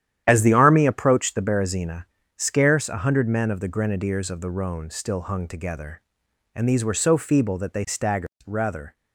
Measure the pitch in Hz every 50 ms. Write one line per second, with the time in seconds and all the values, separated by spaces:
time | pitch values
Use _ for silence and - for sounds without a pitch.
0 | _ _ _ _ _ - 120 113 107 113 110 120 135 147 156 156 151 135 117 -
1 | - 139 127 123 - - - 110 95 107 104 101 98 90 95 92 87 82 82 85
2 | 87 _ _ _ _ _ _ - - - - 143 139 143 151 151 - - - 104
3 | 87 139 139 139 123 113 113 113 113 110 104 92 98 92 87 107 110 107 101 92
4 | 101 98 95 98 95 92 92 85 90 90 87 95 95 92 85 82 78 80 - -
5 | - - 101 92 87 - 101 92 87 82 - 85 90 87 82 73 76 76 80 -
6 | _ _ _ _ _ _ _ _ _ _ _ - 113 123 127 123 110 110 101 -
7 | - 165 165 151 - - 147 143 123 104 92 87 98 92 - 104 101 - - -
8 | - 107 104 95 85 - _ _ _ - 104 107 110 110 87 78 71 78 _ _
9 | _ _